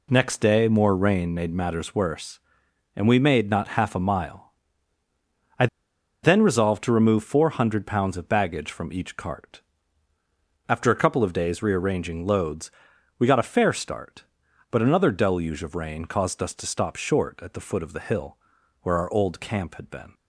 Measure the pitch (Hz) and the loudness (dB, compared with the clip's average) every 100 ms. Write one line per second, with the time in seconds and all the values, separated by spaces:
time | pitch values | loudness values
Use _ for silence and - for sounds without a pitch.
0 | _ 127 131 - 110 107 113 107 104 95 | _ 2 2 0 4 4 4 4 4 4
1 | 101 95 87 85 85 87 87 82 80 107 | 2 2 -2 -4 -4 -4 -4 -4 -6 -2
2 | 90 76 - - _ _ _ _ _ - | -2 -4 -14 -18 _ _ _ _ _ -2
3 | 107 123 143 131 101 104 101 - 107 95 | 2 4 4 2 2 -2 -2 -2 -2 -2
4 | 92 95 80 - _ _ _ _ _ _ | 0 -2 -4 -12 _ _ _ _ _ _
5 | _ _ _ _ _ - 127 _ _ _ | _ _ _ _ _ -2 -2 _ _ _
6 | _ _ 156 196 214 117 107 104 - 113 | _ _ 2 6 4 4 2 2 2 4
7 | 113 110 - 143 160 - 113 104 92 104 | 6 4 2 0 2 0 -2 -2 -2 -2
8 | 95 90 82 107 95 80 76 - 82 90 | -2 -4 -2 0 0 -4 -10 -10 -8 -6
9 | - - - 65 - - _ _ _ _ | -8 -10 -10 -10 -14 -20 _ _ _ _
10 | _ _ _ _ _ _ - 117 123 107 | _ _ _ _ _ _ -4 0 2 2
11 | 160 131 101 87 85 87 107 95 95 92 | 2 2 0 0 -2 -2 0 0 0 -2
12 | 87 82 87 101 80 78 - _ _ _ | -4 -6 0 0 0 -6 -14 _ _ _
13 | _ _ 120 131 - 240 208 - - 64 | _ _ 2 2 2 0 0 0 -8 -10
14 | - - _ _ _ _ _ 117 120 175 | -12 -20 _ _ _ _ _ 0 2 4
15 | 180 92 101 90 80 78 80 87 80 78 | 2 2 0 0 -2 -6 -8 -8 -8 -10
16 | 82 104 92 - 87 - 87 - 90 - | -6 -2 -2 -4 -8 -8 -10 -4 -4 -6
17 | - 147 73 - 90 - - 98 78 76 | 0 0 0 -8 -14 -14 -6 -6 -6 -12
18 | - 104 69 _ _ _ _ _ 92 87 | -4 -4 -4 _ _ _ _ _ -2 0
19 | 87 107 98 82 - 104 87 - 69 67 | 0 0 0 -4 -6 -6 -6 -12 -16 -16
20 | - _ | -18 _